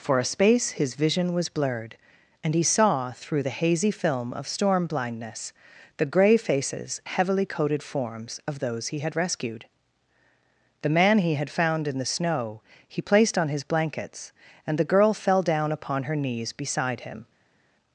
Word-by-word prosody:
For 140 -2 +2
a 125 - +1
space 230 - +4
his 140 -6 -2
vision 155 +5 +1
was 175 -1 -1
blurred, 125 -8 -4 0.5
and 160 -1 -1
he 170 - +3
saw 165 -9 +4
through 145 +4 -4
the 135 -2 -4
hazy 170 +5 +2
film 140 - -2
of 140 - -9
storm 185 +1 +1
blindness 120 -7 -6 0.5
the 155 - +1
gray 195 +9 +6
faces 130 - -3
heavily 195 +1 +1
coated 150 -3 -2
forms 115 -4 -7
of 150 -2 -6
those 115 -4 -4
he 155 - -6
had 160 +1 -5
rescued. 125 -10 -3 1.2
The 150 - 0
man 195 +6 +6
he 170 -3 +1
had 145 -1 -3
found 160 -3 0
in 140 -2 -3
the 130 - -3
snow 120 -7 -2 0.3
he 170 - -6
placed 205 +1 +4
on 165 -4 +1
his 145 -1 -4
blankets, 160 -2 -4 0.3
and 155 0 -2
the 165 - +3
girl 205 +6 +5
fell 190 -1 +2
down 155 -3 0
upon 140 -2 -4
her 155 +3 -3
knees 115 -5 -3
beside 130 -4 -3
him. - - -12
155 Hz, 170 wpm, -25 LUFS, 130-175 Hz, 1.2 s, gray